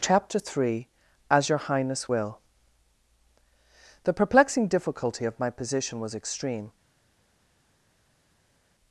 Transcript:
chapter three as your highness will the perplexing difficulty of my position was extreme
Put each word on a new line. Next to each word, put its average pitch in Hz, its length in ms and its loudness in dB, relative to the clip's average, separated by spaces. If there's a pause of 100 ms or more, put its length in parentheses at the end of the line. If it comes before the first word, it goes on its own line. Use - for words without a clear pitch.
chapter 202 380 2
three 123 500 -4 (400)
as 143 180 6
your 151 120 2
highness 135 500 -4
will 113 320 -2 (1700)
the 180 80 2
perplexing 240 560 4
difficulty 135 560 -2
of 113 160 -4
my 123 100 0
position 127 480 -6
was 110 160 -8
extreme 110 560 -8 (2250)